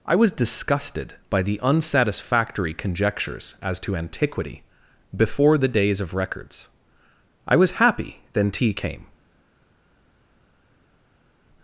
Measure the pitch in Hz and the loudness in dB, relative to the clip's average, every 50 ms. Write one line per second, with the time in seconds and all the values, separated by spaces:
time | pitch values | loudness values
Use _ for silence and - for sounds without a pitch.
0 | _ - 160 202 233 202 - - - - - - - - 139 143 - - - 78 | _ 2 4 4 4 4 4 0 0 0 0 -4 -2 -2 -2 -2 -2 -6 -6 -8
1 | 67 - - - _ _ 110 95 92 101 104 - - 131 147 160 151 - - 135 | -8 -8 -14 -20 _ _ 0 0 2 0 -2 0 2 2 2 2 2 2 2 2
2 | 120 107 98 - - - 123 117 113 - - - 92 80 80 - - 101 87 90 | 2 2 0 -4 -4 0 0 0 0 -2 -4 -4 -4 -4 -4 -4 -4 -4 -2 0
3 | 101 101 - - - - 62 - - - - - - 95 92 - - - 95 82 | 0 -2 0 -4 -8 -8 -8 -8 -10 -12 -12 -8 -6 -6 -6 -4 -4 -4 -4 -4
4 | 82 82 - - 147 147 - - 85 71 60 - - _ _ _ _ _ _ _ | -4 -6 -2 -2 -2 -2 -2 -6 -6 -8 -10 -14 -18 _ _ _ _ _ _ _
5 | _ _ - 98 110 - - - 143 151 156 147 131 131 117 107 101 104 101 98 | _ _ 0 0 2 2 4 4 6 6 6 4 2 0 2 2 2 2 0 -2
6 | 98 85 92 95 95 - - - - - - - - - _ _ _ _ _ _ | -4 -4 -2 -4 -4 -4 -6 -12 -12 -14 -14 -14 -14 -18 _ _ _ _ _ _
7 | _ _ _ _ _ _ _ _ _ - - 156 185 180 - - 226 247 - - | _ _ _ _ _ _ _ _ _ 2 4 4 4 2 4 2 2 2 2 0
8 | - - - - _ _ _ 110 101 101 - - 127 113 98 - - 82 - - | -8 -10 -12 -20 _ _ _ 0 0 2 2 2 0 0 0 -2 -6 -6 -8 -8
9 | - - _ _ _ _ _ _ _ _ _ _ _ _ _ _ _ _ _ _ | -16 -20 _ _ _ _ _ _ _ _ _ _ _ _ _ _ _ _ _ _
10 | _ _ _ _ _ _ _ _ _ _ _ _ _ _ _ _ _ _ _ _ | _ _ _ _ _ _ _ _ _ _ _ _ _ _ _ _ _ _ _ _
11 | _ _ _ _ _ _ _ _ _ _ _ _ | _ _ _ _ _ _ _ _ _ _ _ _